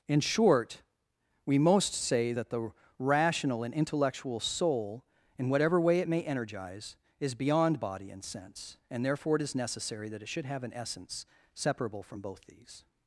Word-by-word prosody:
In 150 0 +4
short, 145 - +4 0.6
we 140 - +4
most 175 +6 +6
say 120 0 +1
that 120 -1 -4
the 115 -3 -4 0.3
rational 140 -3 +2
and 120 - -7
intellectual 140 -6 -1
soul 115 - -1 0.3
in 130 -1 -2
whatever 155 +6 +4
way 170 +1 +5
it 180 - -2
may 165 0 0
energize, 105 -6 -7 0.2
is 140 -3 -2
beyond 155 +5 +2
body 95 0 -7
and 95 0 -15
sense; - - -11
and 120 -1 -4
therefore 145 +3 +1
it 155 - 0
is 140 -2 -5
necessary 115 -3 -4
that 110 -1 -11
it 105 - -14
should 165 +3 -5
have 135 -2 -6
an 115 - -9
essence 115 -7 -8 0.3
separable 105 -3 -3
from 100 +1 -14
both 95 -1 -12
these. - - -20
130 Hz, 170 wpm, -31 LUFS, 110-150 Hz, 0.6 s, most